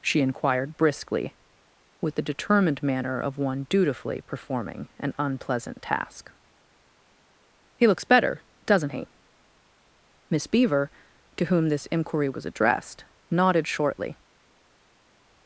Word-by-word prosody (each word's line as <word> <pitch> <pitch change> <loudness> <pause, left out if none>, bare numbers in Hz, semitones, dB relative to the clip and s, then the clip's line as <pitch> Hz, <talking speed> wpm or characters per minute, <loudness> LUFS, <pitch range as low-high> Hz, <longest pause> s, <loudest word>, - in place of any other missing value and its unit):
she 155 - +3
inquired 130 +2 0
briskly 155 -3 0 0.7
with 155 - -2
the - - 0
determined 160 0 +2
manner 130 -2 -1
of 140 0 -4
one 135 -1 -3
dutifully 180 - +1
performing - - -7
an - - -3
unpleasant 135 -4 -3
task. - - -4 1.5
"He 235 - +7
looks 200 - +3
better, 250 -1 +5 0.2
doesn't 185 -9 +3
he?" - - -7 1.2
Miss 155 -2 0
Beaver, 185 - +3 0.4
to 175 - 0
whom 170 -2 +3
this 150 -2 -1
inquiry 160 -3 -1
was 135 - -8
addressed, - - 0 0.3
nodded 175 -2 +4
shortly. 145 -3 -1
150 Hz, 115 wpm, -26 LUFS, 135-175 Hz, 1.5 s, He